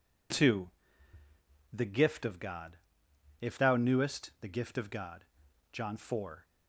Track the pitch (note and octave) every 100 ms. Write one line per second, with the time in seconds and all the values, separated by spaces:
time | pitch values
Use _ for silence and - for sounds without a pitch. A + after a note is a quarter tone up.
0 | _ _ _ - C#3+ G2+ F2+ _ _ _
1 | - - - _ _ _ _ A2 G#2+ G2+
2 | D3+ - A#2 F2+ G2+ F2 E2 F2+ _ _
3 | _ _ - - A#2+ - C3+ B2 A#2+ C3
4 | C#3 - - _ G#2 F2+ A#2 - G#2 A2+
5 | F2+ E2+ - _ - _ _ - A2 G#2+
6 | - A#2+ F#2+ E2 _ _